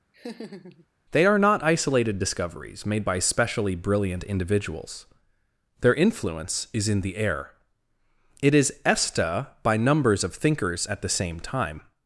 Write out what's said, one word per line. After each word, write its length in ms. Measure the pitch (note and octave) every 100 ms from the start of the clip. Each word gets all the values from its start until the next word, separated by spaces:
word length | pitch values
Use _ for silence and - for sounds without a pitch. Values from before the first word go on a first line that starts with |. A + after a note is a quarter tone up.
| _ _ A#3+ A3+ G#3+ F#3 F3 - _ _ _
They 120 | C#3+
are 140 | F#3+ G#3
not 240 | G#3 G#3
isolated 580 | D3+ E3 - C3 A2+ G2
discoveries 680 | F#2 - E2+ E2+ G#1+ -
made 220 | G#2 G#2+
by 140 | G2 F#2
specially 560 | - - A#2 - G2+
brilliant 500 | F2+ F#2 G2+ G2 F2+
individuals. 840 | G2 G2 F2+ G#2 G2+ D#2 - - - _ _ _ _ _ _ _
Their 140 | B2
influence 760 | B2 G3+ - F#2 D#2+ D#2+ - -
is 160 | A#2 G#2
in 140 | G2+
the 140 | F#2+ F#2
air. 360 | G#2+ C#2+ - _ _ _ _ _ _ _ _ _
It 120 | C#3+
is 260 | D3 C3+ -
esta 640 | - A3 - - E2+ F2+ C#3 _
by 140 | A2+ A2
numbers 480 | A#2+ D#3 B2 G2+
of 100 | F2+
thinkers 520 | - D3+ D3+ F#2 F2
at 180 | - G2+
the 60 | F#2+
same 320 | - F2+ E2
time. 420 | - C3 E2+ D#2 _ _